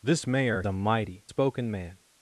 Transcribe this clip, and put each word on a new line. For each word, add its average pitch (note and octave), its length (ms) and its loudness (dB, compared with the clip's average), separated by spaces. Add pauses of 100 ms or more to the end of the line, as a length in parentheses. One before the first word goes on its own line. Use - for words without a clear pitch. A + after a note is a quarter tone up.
This D3+ 220 2
Mayor B2 420 2
a G2 60 0
mighty G2 520 0
spoken B2+ 460 0
man. F#2 260 -8 (240)